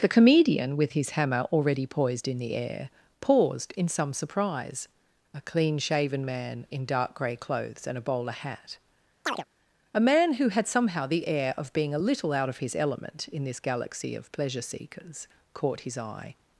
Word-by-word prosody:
The 200 - +5
comedian, 235 - +8
with 150 -1 +2
his 145 -4 0
hammer 130 -5 +1
already 145 -4 +2
poised 130 -3 -1
in 130 -2 -3
the 120 -2 -4
air, 120 +2 -6 0.3
paused 275 -2 +4
in 180 -2 +1
some 150 -4 -1
surprise. 160 -2 -3 0.5
A 145 - -10
clean 160 -1 +1
shaven 140 -1 0
man 125 -2 -6
in 135 -3 -6
dark 125 -2 0
grey 120 -3 -3
clothes - - -6
and 125 - -5
a 120 - -14
bowler 125 -3 -2
hat, - - -10 1.1
a 215 - +2
man 300 +5 +6
who 275 -2 +3
had 220 -1 +2
somehow 225 - +1
the 165 +3 -1
air 140 -5 0
of 145 -3 -8
being 150 -2 0
a 150 - 0
little 185 - 0
out 135 -1 +1
of 130 - -6
his 130 -3 -5
element 145 +1 -3
in 150 -3 -5
this 125 -2 -6
galaxy 120 - -4
of - - -11
pleasure 130 -4 -4
seekers, 155 +4 -11 0.3
caught - - -3
his - - -8
eye. - - -10
145 Hz, 180 wpm, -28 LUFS, 130-165 Hz, 1.1 s, comedian